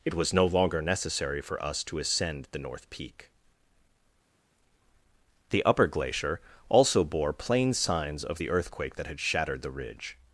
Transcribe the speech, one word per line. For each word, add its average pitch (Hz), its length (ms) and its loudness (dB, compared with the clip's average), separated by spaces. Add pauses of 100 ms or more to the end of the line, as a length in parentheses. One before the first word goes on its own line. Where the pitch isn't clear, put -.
It - 120 -4
was 85 180 0
no 92 140 8
longer 87 340 4
necessary 78 600 -2
for - 220 -6
us 73 200 -4
to 82 160 -6
ascend 73 520 -2
the 73 80 -8
North 64 300 -10
Peak. - 400 -14 (2250)
The 107 140 2
upper 113 240 6
glacier 73 520 -2 (300)
also 117 340 6
bore 76 300 0
plain 127 400 0
signs 76 500 -2
of 82 160 -6
the 85 120 -6
earthquake 78 460 -2
that 71 120 -8
had 73 140 -10
shattered 73 400 -2
the 69 100 -8
ridge. 64 460 -12 (160)